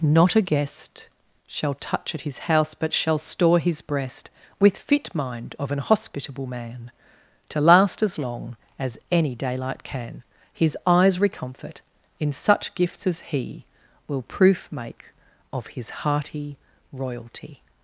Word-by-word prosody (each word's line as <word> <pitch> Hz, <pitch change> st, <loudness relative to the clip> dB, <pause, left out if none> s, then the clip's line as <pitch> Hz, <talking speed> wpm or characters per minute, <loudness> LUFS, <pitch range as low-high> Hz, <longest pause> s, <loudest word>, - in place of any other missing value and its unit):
Not 165 Hz, +6 st, +6 dB
a 220 Hz, -, +7 dB
guest 145 Hz, -7 st, -3 dB, 0.4 s
Shall 145 Hz, -2 st, -2 dB
touch 150 Hz, -, -3 dB
at 155 Hz, -, -6 dB
his 145 Hz, -3 st, -6 dB
house, 155 Hz, -2 st, +2 dB
but 160 Hz, 0 st, -3 dB
shall 160 Hz, -1 st, +2 dB
store 170 Hz, +2 st, +4 dB
his 165 Hz, -2 st, -1 dB
breast 140 Hz, -4 st, -5 dB, 0.3 s
With 200 Hz, -1 st, +7 dB
fit 290 Hz, 0 st, 0 dB
mind 125 Hz, -6 st, -5 dB
of 140 Hz, 0 st, -4 dB
an 140 Hz, -, -1 dB
hospitable 140 Hz, -9 st, -1 dB
man, 120 Hz, -1 st, -9 dB, 0.6 s
To 150 Hz, -, -2 dB
last 180 Hz, +7 st, +7 dB
as 205 Hz, -6 st, +1 dB
long 120 Hz, -3 st, -6 dB, 0.2 s
as 130 Hz, -4 st, -4 dB
any 155 Hz, -7 st, +2 dB
daylight 130 Hz, +1 st, -4 dB
can 120 Hz, -2 st, -8 dB, 0.3 s
His 160 Hz, -2 st, +1 dB
eyes 180 Hz, +1 st, +6 dB
recomfort, 155 Hz, -10 st, -3 dB, 0.4 s
in 150 Hz, -1 st, -1 dB
such 205 Hz, +8 st, +2 dB
gifts 180 Hz, 0 st, -1 dB
as 175 Hz, -3 st, 0 dB
he 140 Hz, -5 st, -6 dB, 0.4 s
Will 140 Hz, -3 st, -3 dB
proof 190 Hz, +8 st, +3 dB
make 120 Hz, -6 st, -10 dB, 0.4 s
of -, -, -6 dB
his 120 Hz, -, -9 dB
hearty 145 Hz, -1 st, -3 dB, 0.4 s
royalty." 120 Hz, -3 st, -8 dB
150 Hz, 145 wpm, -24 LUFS, 130-175 Hz, 0.6 s, a